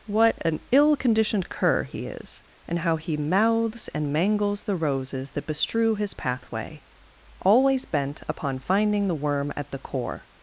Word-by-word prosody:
What 225 +2 +3
an 165 -2 0
ill 290 +3 +6
conditioned 220 -6 +1
cur - - +2
he - - -7
is, - - -10 0.2
and 170 0 -2
how 165 -1 +1
he 160 -1 -3
mouths 225 +8 +1
and 150 -1 -3
mangles 205 +5 +1
the 200 -3 -1
roses 135 -3 -2
that 145 - -5
bestrew 225 +8 +1
his 205 -1 -2
pathway, 125 -2 -5 0.6
always 260 +6 +5
bent 145 -1 -3
upon 135 -3 -3
finding 205 +6 +1
the 180 - 0
worm 145 -1 -1
at 145 0 -5
the 135 - -5
core! 130 -1 -6
180 Hz, 160 wpm, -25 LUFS, 145-215 Hz, 0.6 s, ill